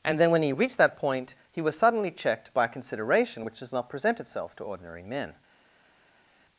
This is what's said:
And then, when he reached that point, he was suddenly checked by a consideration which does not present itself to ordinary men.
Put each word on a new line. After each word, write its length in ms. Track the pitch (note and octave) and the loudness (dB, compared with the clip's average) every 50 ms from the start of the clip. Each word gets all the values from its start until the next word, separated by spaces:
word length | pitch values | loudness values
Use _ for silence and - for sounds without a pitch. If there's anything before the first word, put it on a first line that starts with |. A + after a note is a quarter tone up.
| _ | _
And 160 | D3+ D#3 D3+ | 0 4 4
then, 120 | E3+ E3+ | 6 6
when 100 | E3 E3 | 6 4
he 100 | D#3 C#3+ | 4 2
reached 300 | C3+ C#3 A#3 C4 - - | 2 0 0 -2 4 4
that 180 | E3 C#3+ - | 4 4 4
point, 380 | - - C#3+ C3 C3 B2+ - - _ _ _ | 0 -2 0 0 -2 -4 -8 -16 _ _ _
he 120 | _ E3+ | _ -2
was 140 | D#3+ D#3 D#3 | -2 -2 2
suddenly 360 | - A3+ A#3 A#3 A3 G#3 F3 | 4 4 4 4 4 -2 -2
checked 420 | D#3+ - - C3 A2+ - - - _ | -6 -2 0 0 0 0 -4 -4 _
by 120 | C3 A#2 | 0 0
a 40 | A#2 | 0
consideration 760 | - C#3 B2 - - G#2+ G#2+ A#2 D#3+ A3 B3 A#3 - - A2+ | -2 -10 -10 -8 -8 -6 0 2 2 2 2 0 -4 -8 -10
which 160 | A2+ - - | -10 -10 -10
does 120 | C3 B2 | -12 -6
not 160 | - B2 A#2+ - | -6 -6 -6 -6
present 320 | - C#3 - A3 A#3 - | -10 -2 -2 -2 -2 -2
itself 340 | C#3 - - G2+ E2+ F2 - | -8 -10 -8 -8 -8 -8 -12
to 80 | - D#2 | -12 -10
ordinary 380 | G#2 G2 F2 F2+ E2+ E2 E2+ | -10 -10 -10 -12 -14 -14 -14
men. 340 | F2+ G2+ B2 C#3+ A#2 D#2 D2 _ _ _ _ _ _ _ _ _ _ _ _ _ _ _ _ _ _ _ _ _ _ _ _ | -12 -10 -8 -8 -8 -10 -12 _ _ _ _ _ _ _ _ _ _ _ _ _ _ _ _ _ _ _ _ _ _ _ _